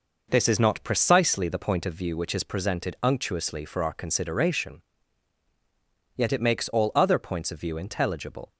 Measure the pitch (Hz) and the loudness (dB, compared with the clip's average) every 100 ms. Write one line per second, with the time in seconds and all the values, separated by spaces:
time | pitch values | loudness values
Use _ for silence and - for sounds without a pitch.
0 | _ _ _ 123 117 107 113 - - - | _ _ _ 2 4 4 4 2 -4 -2
1 | - 180 175 - 87 87 - 90 92 85 | 6 6 6 0 -2 -2 0 0 -2 -4
2 | 90 82 85 95 - 101 95 90 92 - | -2 -2 -2 -4 -4 -2 -2 -2 -4 -2
3 | 123 135 - 87 - 78 76 92 82 - | 0 0 -2 -4 -4 -6 -6 -2 -2 -4
4 | 85 - 82 87 170 - - 78 _ _ | -4 -2 -2 0 0 0 -6 -12 _ _
5 | _ _ _ _ _ _ _ _ _ _ | _ _ _ _ _ _ _ _ _ _
6 | _ - 120 131 117 117 - 113 107 139 | _ -2 0 2 2 0 0 2 2 4
7 | 185 160 - 90 78 80 85 80 98 - | 4 2 0 -4 -4 -6 -4 -4 -6 -2
8 | 127 80 78 - - | -2 -2 -8 -12 -14